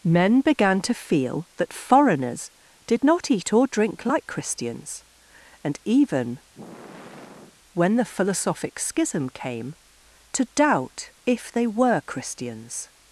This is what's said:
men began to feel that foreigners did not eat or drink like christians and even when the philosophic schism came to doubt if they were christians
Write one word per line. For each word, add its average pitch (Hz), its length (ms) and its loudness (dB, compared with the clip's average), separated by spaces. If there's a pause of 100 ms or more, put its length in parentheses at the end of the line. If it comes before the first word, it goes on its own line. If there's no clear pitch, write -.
men 185 380 4
began 196 400 2
to 240 140 -2
feel 139 520 -2 (100)
that - 160 -4
foreigners 160 760 2 (380)
did 233 160 2
not 320 260 2
eat 208 240 0
or 247 140 4
drink - 360 -2
like 277 220 -2
christians - 800 -8 (580)
and 147 220 -4
even 147 540 2 (1300)
when 185 240 2
the 240 80 2
philosophic - 760 -4
schism 180 500 -2
came 123 460 -10 (560)
to 262 140 -2 (100)
doubt 254 560 0 (140)
if 247 260 -2
they 240 160 -2
were 226 360 2
christians - 880 -12 (220)